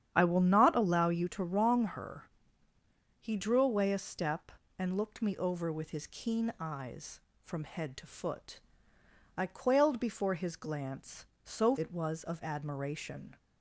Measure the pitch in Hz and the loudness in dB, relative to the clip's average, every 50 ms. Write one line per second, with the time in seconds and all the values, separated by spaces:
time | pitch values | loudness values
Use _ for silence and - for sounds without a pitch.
0 | _ _ _ - 180 175 170 185 185 180 196 208 233 339 339 269 214 175 175 170 | _ _ _ 4 4 6 6 4 6 6 8 8 8 8 6 4 2 4 4 4
1 | 170 170 175 170 170 180 - - 185 170 185 202 220 233 247 240 226 185 - - | 4 2 2 0 -2 -4 -2 -4 -4 -2 0 2 2 4 4 2 2 0 -2 -8
2 | 98 101 - 143 - _ _ _ _ _ _ _ _ _ _ _ _ _ _ _ | -10 -10 -12 -14 -16 _ _ _ _ _ _ _ _ _ _ _ _ _ _ _
3 | _ _ _ _ - - 220 202 - 208 233 254 269 269 220 202 202 196 196 190 | _ _ _ _ -6 -4 -4 -2 0 2 4 4 4 4 4 2 2 2 2 0
4 | - - - - 180 151 156 165 _ - - - _ _ _ - 185 185 185 196 | -4 -8 -6 -2 -2 -2 -2 -4 _ -16 -20 -20 _ _ _ -4 -4 -2 0 -2
5 | 214 - _ - 226 208 190 - - 180 180 170 170 170 156 156 156 - - 151 | -2 -4 _ -2 -2 -2 -2 0 -2 -2 0 -2 -4 -4 -4 -4 -6 -6 -6 -8
6 | - - - - - 226 226 226 226 226 - - 160 156 151 135 131 123 123 - | -8 -8 -14 -8 -4 -4 -2 -2 -2 -4 -4 -6 -8 -6 -6 -6 -8 -10 -10 -12
7 | - - - - _ _ _ _ _ - - 160 151 - - 175 160 147 135 - | -14 -16 -18 -18 _ _ _ _ _ -8 -8 -8 -8 -8 -6 -6 -6 -6 -8 -14
8 | - - - - - 170 - - _ - - - _ _ _ _ _ _ _ _ | -18 -16 -14 -6 -4 -4 -4 -6 _ -18 -20 -20 _ _ _ _ _ _ _ _
9 | _ _ _ - _ _ _ - 185 180 _ - - 254 254 277 294 302 269 220 | _ _ _ -20 _ _ _ -6 -6 -6 _ -2 2 4 6 6 6 4 4 0
10 | 247 226 - - 202 190 185 156 185 175 160 - - 156 156 147 139 135 135 - | -2 -4 -2 -2 -2 -2 0 -2 -4 -6 -6 -6 -6 -4 -4 -4 -4 -6 -8 -8
11 | - - - - - _ _ _ _ - - - 226 240 269 165 165 - 175 175 | -12 -16 -18 -18 -20 _ _ _ _ -16 -2 2 2 2 4 2 -2 -4 -4 -4
12 | 160 156 160 160 - - 170 160 - 160 147 147 143 147 143 139 139 143 151 - | -2 -2 -4 -4 -6 -8 -8 -6 -6 -6 -6 -4 -6 -6 -6 -4 -4 -6 -6 -6
13 | - - 131 - 98 - - _ _ _ _ _ | -8 -10 -10 -10 -12 -14 -18 _ _ _ _ _